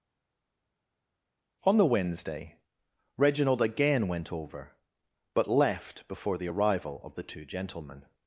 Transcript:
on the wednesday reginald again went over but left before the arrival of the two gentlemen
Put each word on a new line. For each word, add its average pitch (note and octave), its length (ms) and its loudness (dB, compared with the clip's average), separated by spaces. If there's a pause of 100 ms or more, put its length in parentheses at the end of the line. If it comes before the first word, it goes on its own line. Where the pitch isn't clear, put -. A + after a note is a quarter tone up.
(1600)
on G3+ 120 6
the G#3 80 8
wednesday F2 720 0 (600)
reginald C#3 420 2
again A#2 480 2
went E2+ 240 -4
over D2 460 -10 (560)
but A2+ 120 2
left A2+ 640 0
before F#2+ 300 -4
the F2 100 -4
arrival F2 560 -2
of D2+ 140 -14
the F2+ 80 -8
two D#2 220 -10
gentlemen D#2+ 600 -10 (220)